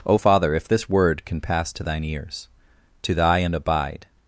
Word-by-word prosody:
O 105 - +5
father, 100 -7 +4
if 80 - -3
this 110 0 0
word 90 -3 +2
can 85 -5 -6
pass 85 0 -3
to - - -9
thine 80 -1 -4
ears, 75 -3 -8 0.6
To 90 - 0
thy 85 0 +4
and 90 -1 -1
abide 75 -3 -3
85 Hz, 195 wpm, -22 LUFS, 80-95 Hz, 0.6 s, O